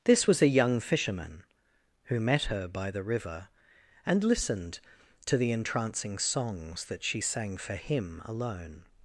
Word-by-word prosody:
This 240 Hz, -2 st, +7 dB
was 200 Hz, -4 st, +6 dB
a 150 Hz, -, +10 dB
young 125 Hz, -3 st, +5 dB
fisherman, 95 Hz, -, -2 dB, 0.6 s
who 120 Hz, -, -1 dB
met 135 Hz, +6 st, +3 dB
her 100 Hz, -4 st, -3 dB
by 95 Hz, +2 st, -5 dB
the 100 Hz, -1 st, -5 dB
river 105 Hz, -7 st, -5 dB, 0.6 s
and 195 Hz, +3 st, +3 dB
listened 100 Hz, -, 0 dB, 0.5 s
to 140 Hz, -, +3 dB
the 125 Hz, -2 st, +2 dB
entrancing 110 Hz, -2 st, -2 dB
songs 95 Hz, -, -2 dB
that -, -, -9 dB
she -, -, -1 dB
sang 100 Hz, -5 st, -2 dB
for 100 Hz, +1 st, -7 dB
him 100 Hz, -, -4 dB
alone. 110 Hz, -9 st, -7 dB
110 Hz, 155 wpm, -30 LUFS, 95-130 Hz, 0.6 s, a